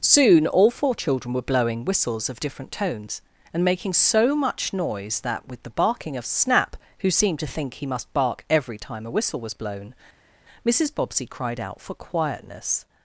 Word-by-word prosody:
Soon 175 - +8
all 200 +7 +6
four 260 0 -1
children 130 - -2
were 125 0 -2
blowing 120 -3 0
whistles 120 - 0
of 125 -3 -10
different 135 -2 -7
tones, 120 - -4 0.3
and 175 +2 0
making 185 +1 0
so 235 - +6
much 280 -4 -1
noise 110 - -3
that, 120 +2 -5
with 125 - -13
the 120 - -12
barking 155 - -1
of 120 - -10
Snap, 250 - +3 0.2
who 190 - +1
seemed 185 -3 +3
to 155 - -4
think 135 -1 -6
he 145 - -8
must 125 -2 -6
bark 130 -5 -1
every 135 -8 +1
time 110 -1 -10
a - - -8
whistle 215 - -1
was 110 -1 -7
blown, 105 +2 -9 0.7
Missus 285 +6 +2
Bobbsey - - -2
cried - - -6
out - - -8
for - - -10
quietness. - - -3
140 Hz, 185 wpm, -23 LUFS, 120-195 Hz, 0.7 s, Soon